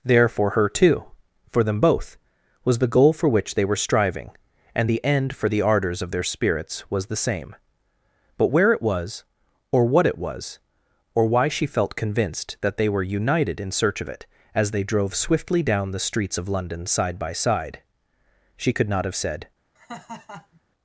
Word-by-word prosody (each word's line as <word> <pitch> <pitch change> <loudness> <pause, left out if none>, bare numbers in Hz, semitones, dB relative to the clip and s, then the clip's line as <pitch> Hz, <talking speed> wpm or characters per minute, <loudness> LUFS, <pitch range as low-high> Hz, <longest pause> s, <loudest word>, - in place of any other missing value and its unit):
There 120 -2 +6
for 105 -3 0
her 110 -2 +3
too, - - +4 0.5
for 120 - +3
them 105 -1 -1
both, - - +2 0.5
was 125 -1 +2
the 130 - +3
goal 130 +6 +6
for 155 0 +1
which 105 -7 0
they 100 - +2
were 105 +1 0
striving, - - 0 0.4
and 115 0 0
the 115 0 0
end 135 -1 +1
for 105 - -1
the 105 -1 +1
ardors 95 -5 +1
of 90 0 -7
their 90 -1 -2
spirits - - -3
was 100 0 -3
the 110 - -5
same: - - -3 0.8
but - - +4
where 185 - +5
it 230 - 0
was, 95 -6 -3 0.5
or 125 -2 +5
what 120 - +4
it - - +1
was, - - -8 0.6
or 115 -1 +4
why 125 +5 +3
she 155 +1 -1
felt 115 -8 -2
convinced 105 -5 -3
that 100 -1 -2
they 110 -1 +2
were 100 -2 0
united 110 - -1
in 95 -1 -7
search - - 0
of - - -7
it, - - -12 0.3
as 105 0 +1
they 100 -2 -2
drove 100 -1 -1
swiftly 170 +2 +1
down 100 -8 -1
the 95 - -6
streets 100 -4 -2
of 90 +2 -6
London 90 -3 -5
side 90 -3 0
by - - -6
side, - - -2 0.7
she - - 0
could - - 0
not 95 -3 -1
have 95 - -5
said. - - -5
105 Hz, 185 wpm, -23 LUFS, 100-120 Hz, 0.8 s, There